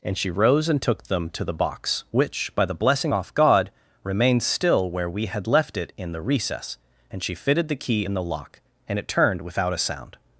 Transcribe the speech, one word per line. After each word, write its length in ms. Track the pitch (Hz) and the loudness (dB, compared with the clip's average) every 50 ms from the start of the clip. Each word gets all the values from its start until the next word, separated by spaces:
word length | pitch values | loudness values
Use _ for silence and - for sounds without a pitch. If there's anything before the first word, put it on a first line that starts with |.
| - | -4
And 140 | 107 95 | -4 -4
she 140 | - - 95 | -2 -4 -4
rose 360 | 85 95 107 120 139 151 156 | 0 4 4 6 6 4 2
and 140 | 165 156 139 | 0 0 0
took 220 | - 131 104 - - | 2 0 -2 -2 -2
them 260 | - 98 90 85 82 | -4 -2 -2 -2 -4
to 140 | - - 98 | -4 -6 -4
the 80 | 85 85 | -4 0
box, 520 | 78 85 78 69 - - - - - - _ | 0 0 -2 -2 -6 -6 -6 -6 -6 -8 _
which, 420 | - 120 143 143 - - - - _ | 0 0 0 0 -2 -8 -8 -4 _
by 100 | - 98 | 0 0
the 100 | 87 87 | 0 0
blessing 380 | 80 107 127 139 135 - 156 | 0 2 2 2 2 0 0
off 240 | 117 98 90 - _ | 0 -2 -2 -2 _
God 360 | - 156 143 113 98 92 - _ _ _ _ _ _ _ | 4 6 6 6 6 4 0 _ _ _ _ _ _ _
remained 400 | 98 95 101 120 131 123 120 - | -4 0 2 4 4 4 2 2
still 460 | - - - - 175 151 104 92 90 | -2 -2 0 2 2 4 2 2 0
where 200 | 85 90 87 87 | -2 -2 -2 -2
we 160 | 85 104 113 | -2 -4 -4
had 220 | - - 107 95 | -4 -4 -6 0
left 300 | 107 127 156 151 - - | 2 2 2 2 0 -6
it 140 | 95 85 - _ | -6 -6 -6 _
in 160 | - 92 87 82 | -8 -6 -6 -6
the 80 | 80 | -4
recess, 560 | 80 113 143 120 - - - 57 - - - _ _ _ _ _ _ _ | -2 0 0 0 0 -4 -6 -8 -8 -12 -16 _ _ _ _ _ _ _
and 120 | - 95 - | -10 -8 -6
she 120 | - 90 | -6 -8
fitted 340 | - - 139 143 165 165 151 | -4 0 0 2 2 0 -2
the 60 | 90 | -4
key 320 | - - - 113 107 98 | -6 0 0 0 0 2
in 100 | 90 101 | 0 -2
the 80 | 95 | -2
lock, 380 | 90 85 80 76 71 - - _ _ _ _ _ _ - | -2 -2 -4 -6 -6 -12 -20 _ _ _ _ _ _ -6
and 100 | 104 104 | -4 -4
it 100 | - - | -4 -2
turned 340 | - 175 160 117 95 82 | 2 2 2 2 2 -2
without 300 | 82 87 - 117 90 90 | -6 -6 -4 -2 -2 -2
a 60 | 90 82 | -2 -2
sound. 400 | - - 82 69 - - - _ _ _ _ | -4 -4 -6 -8 -10 -16 -20 _ _ _ _